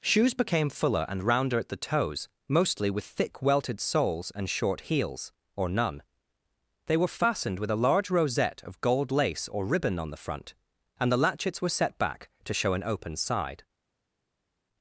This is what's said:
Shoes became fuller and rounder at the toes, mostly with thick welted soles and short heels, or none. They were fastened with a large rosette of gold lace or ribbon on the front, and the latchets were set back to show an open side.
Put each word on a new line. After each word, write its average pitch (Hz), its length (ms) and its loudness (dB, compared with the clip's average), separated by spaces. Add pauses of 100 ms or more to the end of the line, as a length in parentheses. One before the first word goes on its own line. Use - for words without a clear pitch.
Shoes 233 300 4
became 160 380 2
fuller 98 360 2
and 95 140 -4
rounder 123 380 2
at - 100 -4
the - 80 -4
toes, 87 500 -2 (220)
mostly 185 400 2
with 202 140 -2
thick - 400 -6
welted 135 360 2
soles 95 520 0
and 98 180 -4
short 95 320 0
heels, 95 540 -2 (220)
or 92 120 0
none. 90 340 -2 (840)
They 160 100 2
were 170 200 0
fastened 117 440 -2
with 104 100 -2
a 110 180 2
large 170 220 2
rosette 139 540 0
of - 160 -12
gold 127 320 2
lace 131 380 0
or 101 160 -2
ribbon 113 340 0
on 80 100 -6
the 73 120 -12
front, - 320 -8 (440)
and 123 140 2
the 123 60 4
latchets 170 420 0
were 175 160 -2
set - 220 -2
back - 320 -4 (160)
to 107 80 -4
show 98 180 0
an 92 120 0
open 87 340 -4
side. 80 460 -4 (1160)